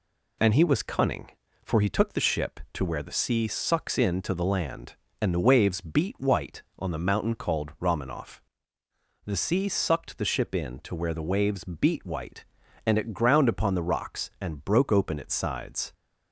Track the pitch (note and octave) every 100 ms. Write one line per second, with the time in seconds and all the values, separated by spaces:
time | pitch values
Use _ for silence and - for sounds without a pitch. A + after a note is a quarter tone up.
0 | _ _ _ _ A2 A2 E3 C3 - -
1 | A#2+ G1+ - _ _ _ - A2 G2+ -
2 | G#3+ - - - C#2+ - - - F2+ D#2
3 | D#2+ - - A#2 A2 - - D#3+ - -
4 | A2 F2+ - F2 F2+ G2 D2+ A1 A#1+ -
5 | _ _ G2 F2 G2+ C3+ G2+ F2+ E2 G2+
6 | F#3+ - C3+ F#2+ C#2+ - _ - F#2 D#2+
7 | F2+ G2+ G#2+ A2+ - D#2+ D2+ - F2+ D#2+
8 | C2 A1 - - _ _ _ _ _ _
9 | _ _ - - - F#3 G3 - - E3
10 | - - G#2+ - A#2+ F2+ C#2+ B1+ - E2
11 | E2+ D#2+ D#2+ G2 G#2 G2+ - E2 D#3+ E3+
12 | F2+ C#2+ B1 - - _ _ - - G#2+
13 | A2+ F#2+ A#2 D3 B2+ - G#2+ F#2 E2+ C#2+
14 | - - - _ F#2 D2 - G#2+ C#3 G2+
15 | F#2 D2+ - - D#2+ B1+ G1+ - - _
16 | _ _ _